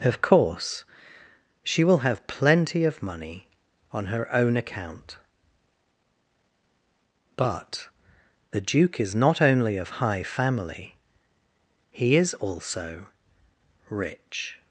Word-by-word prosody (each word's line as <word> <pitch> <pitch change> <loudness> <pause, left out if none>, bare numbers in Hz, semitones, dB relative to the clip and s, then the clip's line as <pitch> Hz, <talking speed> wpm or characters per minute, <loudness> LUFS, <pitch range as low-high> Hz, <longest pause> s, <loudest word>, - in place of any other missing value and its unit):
Of - - +2
course, 465 0 +3 0.8
she 165 -3 +2
will 180 0 +6
have 125 -5 -1
plenty 160 +3 +3
of 155 -1 -2
money 85 -1 -10 0.4
on 105 -3 -6
her 115 +4 -5
own 120 -1 +3
account; 95 -8 -9 2.2
but - - -4 0.6
the 105 - -4
Duke 145 - +2
is 105 -4 -2
not 150 +9 +3
only 125 -8 +4
of 90 -2 -7
high 105 -6 -1
family, 125 - -4 0.9
he 125 +4 +2
is 175 +2 +4
also 85 -3 -8 0.8
rich. - - -7
120 Hz, 100 wpm, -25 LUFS, 95-155 Hz, 2.2 s, will